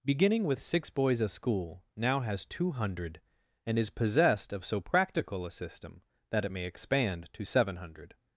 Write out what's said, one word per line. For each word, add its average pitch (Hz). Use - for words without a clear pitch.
Beginning 190
with 143
six -
boys 131
a 107
school 92
now 131
has 107
two -
hundred 90
and 113
is 113
possessed 123
of 98
so 101
practical 101
a 85
system 87
that 107
it 98
may 92
expand 90
to 107
seven 98
hundred. 80